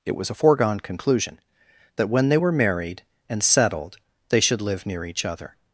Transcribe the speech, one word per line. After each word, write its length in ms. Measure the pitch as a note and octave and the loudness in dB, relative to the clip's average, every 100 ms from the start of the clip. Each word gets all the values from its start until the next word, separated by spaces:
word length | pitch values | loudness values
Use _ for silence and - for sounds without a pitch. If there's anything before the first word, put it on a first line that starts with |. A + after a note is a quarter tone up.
It 100 | - | -6
was 140 | - F#2 | -6 -8
a 60 | |
foregone 460 | A2+ D#3 C#3 A2 G2+ | 2 4 4 2 -2
conclusion 600 | - F2+ - B2 - - _ _ _ _ _ - | -8 -6 0 0 -2 -12 _ _ _ _ _ -4
that 120 | G#2 | 0
when 200 | B2 C3+ | 2 4
they 80 | D3+ | 2
were 160 | F3 | 2
married 500 | D#3 G#2+ F2 E2+ F#2 _ _ _ | 2 2 0 -6 -10 _ _ _
and 140 | A2+ | -4
settled 540 | - - A2 D#2+ D#2+ - _ _ _ | 2 2 2 0 -10 -16 _ _ _
they 120 | A#2 | 2
should 200 | - A2+ | 2 0
live 240 | G#2 F#2+ | -2 -4
near 200 | G2+ F2 | -6 -8
each 200 | F2 F2 | -8 -6
other. 300 | G2 E2+ - _ _ | -6 -8 -12 _ _